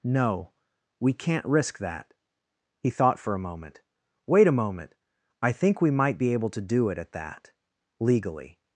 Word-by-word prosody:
"No. 120 -8 -1 0.5
We 130 +3 +2
can't 160 +5 -3
risk 145 +1 +1
that." - - -9 0.7
He - - -1
thought 125 +1 +2
for 105 - -4
a 100 - -4
moment. 85 -5 -12 0.4
"Wait 195 +8 +7
a - - +5
moment. 100 - -3 0.5
I 120 - +3
think 185 - +1
we 165 -3 +4
might 135 0 +2
be 125 -1 0
able 115 -2 -1
to 105 - -8
do 115 +3 +1
it 90 - -6
at 85 - -10
that. - - -12 0.5
Legally." 115 -8 -1
120 Hz, 170 wpm, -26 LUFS, 100-135 Hz, 0.7 s, Wait